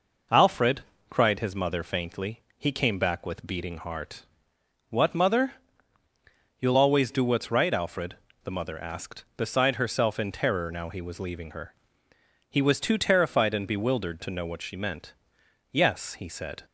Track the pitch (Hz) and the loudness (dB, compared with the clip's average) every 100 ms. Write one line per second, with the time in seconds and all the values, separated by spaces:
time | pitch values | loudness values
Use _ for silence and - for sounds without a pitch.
0 | _ _ _ 120 185 - 120 135 - _ | _ _ _ 6 6 4 0 0 -8 _
1 | _ - 113 104 107 95 87 85 82 90 | _ 4 4 4 -2 -2 -2 -2 -2 -4
2 | 85 - 95 113 _ _ 147 139 127 95 | -4 -6 -6 -8 _ _ -4 0 0 2
3 | 92 87 87 82 - 90 85 82 85 80 | 0 0 -6 -8 -6 -6 -6 -8 -8 -8
4 | 76 - _ _ _ _ _ _ _ 113 | -8 -14 _ _ _ _ _ _ _ 0
5 | 156 170 185 233 262 - _ _ _ _ | 2 2 2 2 0 -6 _ _ _ _
6 | _ _ _ _ _ _ 127 127 139 143 | _ _ _ _ _ _ 4 6 6 4
7 | 123 - 123 117 - 117 175 107 85 - | 2 2 2 0 2 0 2 0 -2 -4
8 | 87 - _ _ - 92 85 80 85 85 | -8 -10 _ _ -6 -4 -4 -6 -8 -10
9 | - - - - 113 131 131 123 120 - | -10 -16 -18 -6 -2 2 2 0 -2 2
10 | 113 - 101 - 135 95 85 85 85 95 | 0 0 -6 -2 -2 0 -2 -6 -6 -6
11 | 87 85 92 85 82 80 76 _ _ _ | -8 -6 -6 -6 -10 -10 -12 _ _ _
12 | _ _ _ _ _ 143 139 135 - 220 | _ _ _ _ _ 2 2 2 0 0
13 | - 190 160 131 107 104 98 101 117 127 | 4 4 4 2 2 0 -2 -2 0 0
14 | 92 82 - 90 85 85 - 92 101 78 | -2 -6 -6 -4 -4 -6 -10 -6 -6 -6
15 | - _ _ _ _ _ _ 131 160 95 | -12 _ _ _ _ _ _ 2 2 2
16 | - - 90 - 78 - - | -12 -10 -12 -8 -10 -10 -14